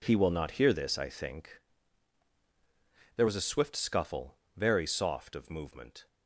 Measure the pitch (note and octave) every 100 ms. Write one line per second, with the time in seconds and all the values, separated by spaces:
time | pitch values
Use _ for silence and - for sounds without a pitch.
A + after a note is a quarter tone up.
0 | - G#2+ F#2 E2+ D#2 - C3+ D#2+ C#2 -
1 | C2+ - C2 D2 - - _ _ _ _
2 | _ _ _ _ _ _ _ _ _ _
3 | - - A2+ G2 - - D3 - - F#2
4 | E2 C#2 C2 _ _ - A2 G2+ D#2 -
5 | F#2 C#2 - - - D#2+ C#2+ C2 A#1+ -
6 | - _